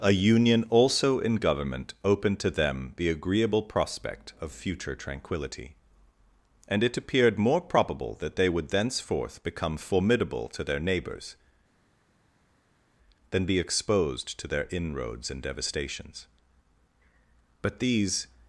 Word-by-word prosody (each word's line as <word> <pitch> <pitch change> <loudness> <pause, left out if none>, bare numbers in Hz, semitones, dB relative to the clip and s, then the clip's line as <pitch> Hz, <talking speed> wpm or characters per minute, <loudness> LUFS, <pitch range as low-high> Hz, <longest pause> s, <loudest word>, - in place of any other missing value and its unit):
A 100 - +6
union 115 +4 +6
also 130 +3 +6
in 115 - +1
government 70 -9 -1
opened 100 0 +2
to - - +1
them 65 -3 -1
the 85 - -1
agreeable 105 +7 +1
prospect 110 - -4
of - - -8
future - - -6
tranquillity; 70 0 -8 0.9
and 100 +3 +1
it 120 0 +2
appeared 120 -6 +4
more 105 - +4
probable - - 0
that - - -7
they 95 - +4
would 85 -4 -2
thenceforth 115 +6 -2
become 80 -2 -4
formidable 100 +8 +1
to - - -8
their 70 - -2
neighbors, 90 +2 -4 2.0
than 95 0 +1
be 95 0 +2
exposed 85 - 0
to - - -8
their 75 - -3
inroads 80 -8 -5
and 65 -1 -10
devastations. - - -6 1.3
But 100 - -4
these 105 -6 +1
95 Hz, 125 wpm, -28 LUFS, 80-115 Hz, 2.0 s, A